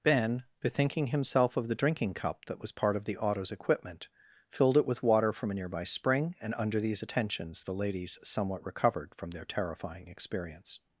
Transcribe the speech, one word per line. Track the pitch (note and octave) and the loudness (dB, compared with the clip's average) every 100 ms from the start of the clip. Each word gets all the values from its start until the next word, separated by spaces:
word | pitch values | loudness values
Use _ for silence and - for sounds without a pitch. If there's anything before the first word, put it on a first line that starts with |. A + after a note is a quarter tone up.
Ben, | D3+ C#3 A2+ B2 - _ | 4 2 2 -2 -6 _
bethinking | B2 - C#3+ - C3+ | -2 0 0 0 -2
himself | C#3+ C3+ C3 B2+ - | 2 4 4 2 0
of | A2+ | -2
the | |
drinking | A2+ D3 D#3+ G#2 | 0 0 0 -4
cup | - - - | -2 -4 -6
that | - - | -10 -8
was | - | -8
part | - G#2 | 0 0
of | G2+ | 0
the | G#2 G2+ | -4 -2
auto's | G#2+ G2+ F#2+ | -2 -2 -4
equipment, | G#2 - D#3 F2+ E2+ - _ _ _ _ | -4 0 0 0 -14 -18 _ _ _ _
filled | - C3 C3+ | 4 6 6
it | |
with | C3+ B2 | 4 0
water | A#2+ A2 A2 | 4 6 4
from | G#2+ G#2+ | -2 -4
a | |
nearby | G2 F2+ F2 | -4 -4 -4
spring, | F2 - C3 C3 E3 - | 0 0 2 0 0 -6
and | A2 - | -8 -2
under | G#2+ G#2+ | 0 0
these | A2 G#2 | 0 -2
attentions | G#2+ - G#2 - E2 E2 | 0 -2 -2 -4 -6 -6
the | - | -6
ladies | F#2+ G2+ F#2+ F2+ - | -2 -2 -2 -4 -2
somewhat | - - F#2+ F#2+ | 0 0 0 -4
recovered | F#2+ - A#2+ - D2+ | -8 2 2 2 -10
from | - F2 | -10 -10
their | E2+ | -8
terrifying | - - F2+ D#2+ F2 F2 F2 | -6 -4 -4 -6 -8 -10 -14
experience. | F2 - G2 E2+ D#2+ - - _ _ | -4 -2 -2 -6 -10 -8 -8 _ _